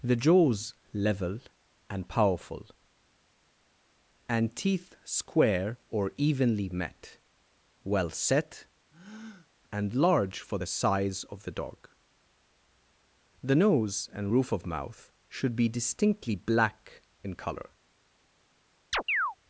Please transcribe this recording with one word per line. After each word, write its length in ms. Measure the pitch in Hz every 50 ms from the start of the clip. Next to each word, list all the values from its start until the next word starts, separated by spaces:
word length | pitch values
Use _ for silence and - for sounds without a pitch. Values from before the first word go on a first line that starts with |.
| -
The 120 | 120 123
jaws 580 | 117 113 151 175 185 170 139 113 101 - - - _ _ _ -
level 420 | 104 101 107 104 98 95 87 98 127 - - _ _ _ _ _ _ _
and 220 | _ 98 95 90
powerful, 580 | - - 123 107 98 92 85 - - - - - - - _ _ _ _ _ _ _ _ _ _ _ _ _ _ _ _ _ _ _ _ _ _ _ _ _ _ _ _ _ _ -
and 260 | 117 113 113 113 -
teeth 400 | - - 196 196 170 - - - _ _
square 760 | - - - - - - 160 139 113 98 90 92 107 120 _ _ _
or 220 | - 107 98 95 -
evenly 540 | - 143 151 147 127 135 120 113 101 98 92
met, 480 | 90 90 87 - - _ - - - _ _ _ _ _ _ _ _ _ _ _ _ _ _
well 240 | 98 101 98 90
set, 600 | 82 - - - - 131 143 - - - - - _ _ _ _ _ 147 165 180 202 214 220 220 220 202 180 165 _ _ _ _ _
and 240 | - 104 104 101 113
large 420 | 127 156 185 180 127 101 95 - -
for 220 | - - 107
the 100 | 92 92
size 560 | - - - - 110 98 98 101 98 92 - - -
of 120 | 104 98 -
the 80 | 92
dog. 360 | 82 - 76 65 - _ - - _ _ _ _ _ _ _ _ _ _ _ _ _ _ _ _ _ _ _ _ _ _ _ _ _ _ _ _ _ _
The 140 | - 131 135
nose 540 | 151 196 220 175 123 110 104 98 - - -
and 220 | - 104 104 101
roof 200 | 110 131 131 -
of 140 | 113 92 -
mouth 460 | 92 80 73 69 - 117 - - _ _ _ _ _
should 260 | - - - 127 117
be 140 | 117 117 113
distinctly 640 | 113 120 - - - - 208 214 208 - - 117 104
black 680 | 90 - - 113 117 113 107 - _ _ - - - _ _ _ _ -
in 120 | 98 90
colour. 340 | - - 87 76 - - - _ _ _ _ _ _ _ _ _ _ _ _ _ _ _ _ _ _ _ _ _ _ _ _ - - - - - 855 1077 1077 855 _ _